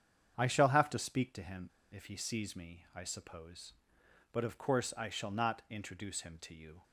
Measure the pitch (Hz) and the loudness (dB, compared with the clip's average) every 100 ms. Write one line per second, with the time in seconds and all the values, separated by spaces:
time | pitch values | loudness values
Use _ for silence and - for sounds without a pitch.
0 | _ _ _ - 123 - 139 147 147 120 | _ _ _ 0 2 8 8 8 6 0
1 | - 131 123 - 92 92 90 _ _ 101 | 0 0 0 -4 -8 -10 -12 _ _ -16
2 | - 98 - 113 101 92 85 85 - 90 | -12 -8 -4 -4 -4 -8 -12 -16 -14 -10
3 | 90 - - 85 82 87 - - _ _ | -8 -8 -10 -14 -14 -16 -18 -20 _ _
4 | _ _ _ 117 117 - - 127 - - | _ _ _ -2 -2 -2 2 2 2 -6
5 | 110 - 107 101 117 110 _ 107 95 92 | -6 -4 -4 2 2 2 _ -10 -10 -8
6 | 104 - 87 82 - 82 78 85 _ | -6 -6 -10 -14 -14 -14 -14 -18 _